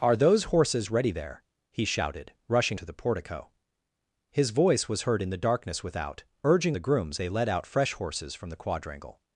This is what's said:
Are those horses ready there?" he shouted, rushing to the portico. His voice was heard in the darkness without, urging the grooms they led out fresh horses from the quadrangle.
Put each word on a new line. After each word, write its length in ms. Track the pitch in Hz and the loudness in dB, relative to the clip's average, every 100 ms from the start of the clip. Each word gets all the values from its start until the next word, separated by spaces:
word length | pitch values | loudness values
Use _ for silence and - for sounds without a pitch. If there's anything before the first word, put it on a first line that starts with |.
Are 140 | 120 | 4
those 300 | 117 147 214 | 6 6 4
horses 440 | - 170 147 123 104 | 4 2 4 0 0
ready 220 | 113 127 | 0 0
there?" 320 | 82 73 - _ _ _ | -2 -8 -14 _ _ _
he 140 | - | -4
shouted, 480 | 107 - 76 76 - _ - | -2 0 -2 -6 -14 _ 0
rushing 320 | 120 - 101 | 2 2 -4
to 100 | - | -10
the 60 | |
portico. 580 | - 120 98 - 78 - _ _ _ _ _ _ _ _ | -6 -2 -2 -4 -10 -12 _ _ _ _ _ _ _ _
His 200 | - 131 | -2 0
voice 400 | 110 180 131 - | 4 4 4 0
was 120 | 104 | -2
heard 200 | - 107 | 0 0
in 80 | 92 | -2
the 80 | 92 | -2
darkness 440 | 113 120 - 82 | 0 0 -4 -8
without, 420 | 92 87 73 - _ _ | -6 -6 -8 -10 _ _
urging 320 | 139 180 170 | 2 4 2
the 80 | 92 | -2
grooms 400 | 120 143 80 | 0 0 0
they 140 | 76 90 | -4 -2
led 200 | 104 117 | 0 0
out 160 | 90 | 0
fresh 280 | - 135 135 | -2 -2 -2
horses 420 | - 87 - 76 | -2 -6 -6 -10
from 160 | - 90 | -12 -12
the 60 | 80 | -8
quadrangle. 640 | - 85 80 71 71 - _ | -6 -6 -6 -14 -16 -20 _